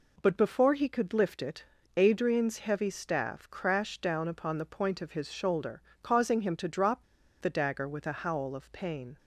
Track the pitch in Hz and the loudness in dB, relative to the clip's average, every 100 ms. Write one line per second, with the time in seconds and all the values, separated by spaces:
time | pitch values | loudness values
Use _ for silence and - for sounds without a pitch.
0 | _ - 196 180 202 - 262 285 285 - | _ 0 0 2 0 6 4 4 0 0
1 | 190 220 196 - 135 - - _ _ - | -2 2 2 0 -8 -8 -20 _ _ 6
2 | 196 208 240 233 226 - 214 202 208 - | 6 6 2 2 0 -2 -4 0 -2 -4
3 | - 156 113 - - - 190 190 208 - | -2 -2 -2 -6 -16 -2 2 2 0 -4
4 | 180 160 165 170 160 156 160 - 196 185 | -2 0 -2 -4 -4 -4 -6 -2 -2 -2
5 | 160 160 143 - 190 165 131 110 _ _ | -6 -6 -6 -2 0 0 -4 -10 _ _
6 | - 240 240 226 202 165 175 180 196 247 | 2 2 4 0 0 -2 -4 0 0 0
7 | _ _ _ _ 175 160 143 135 139 147 | _ _ _ _ -4 0 -2 -2 -6 -6
8 | 156 139 180 156 135 135 - - 185 151 | -6 -6 -4 -2 -4 -6 -12 -10 -8 -8
9 | 123 139 | -10 -16